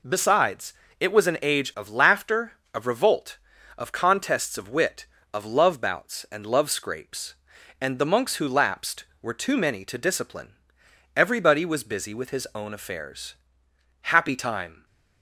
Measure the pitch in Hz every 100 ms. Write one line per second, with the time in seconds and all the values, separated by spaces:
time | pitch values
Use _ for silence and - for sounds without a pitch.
0 | 117 185 208 202 120 92 - _ _ _
1 | 175 208 175 160 147 143 135 - 107 110
2 | 151 202 - 220 226 _ _ 117 117 117
3 | 208 - - - _ _ - - 120 -
4 | 180 196 190 143 - - 98 139 147 -
5 | - _ _ 104 107 123 180 147 107 85
6 | - - - 104 104 127 147 - 104 80
7 | - - - - _ - - _ 135 131
8 | 143 214 262 - 147 131 117 95 - -
9 | - _ 113 117 - 277 160 104 95 120
10 | - - - 85 64 _ _ _ _ _
11 | _ - 175 233 165 147 175 156 107 101
12 | 104 110 127 135 - 107 104 104 - 87
13 | 71 - - - _ _ _ _ _ _
14 | - 165 156 127 123 104 87 80 _ _
15 | _ _